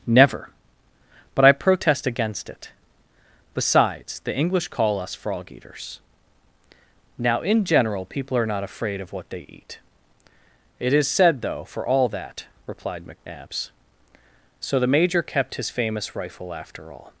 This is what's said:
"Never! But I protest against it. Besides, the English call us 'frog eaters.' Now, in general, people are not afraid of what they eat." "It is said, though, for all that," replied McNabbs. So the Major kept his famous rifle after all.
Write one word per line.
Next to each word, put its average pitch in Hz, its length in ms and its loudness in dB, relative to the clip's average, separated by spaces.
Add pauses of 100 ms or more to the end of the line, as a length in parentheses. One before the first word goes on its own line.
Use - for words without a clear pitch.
"Never! 120 420 6 (840)
But 135 100 6
I 139 60 12
protest 165 560 2
against 113 420 -4
it. - 200 -16 (840)
Besides, 113 720 0
the 107 120 -2
English 170 340 0
call 107 300 0
us 92 140 -8
'frog 95 380 -6
eaters.' - 480 -16 (1160)
Now, 120 240 2
in 208 240 2
general, 113 400 2
people 131 300 -6
are 117 120 2
not 101 160 -2
afraid 101 360 -6
of 95 140 -10
what 95 160 -8
they 90 160 -8
eat." - 340 -18 (1000)
"It 123 140 0
is 147 140 4
said, 165 340 4
though, 82 240 -4
for - 200 -6
all 127 240 2
that," 90 360 -10 (200)
replied 90 400 -8
McNabbs. 80 640 -12 (920)
So - 200 -2
the 123 80 2
Major 170 340 2
kept - 340 -4
his - 140 -6
famous 110 460 -4
rifle 90 400 -8
after 80 360 -14
all. - 180 -16 (100)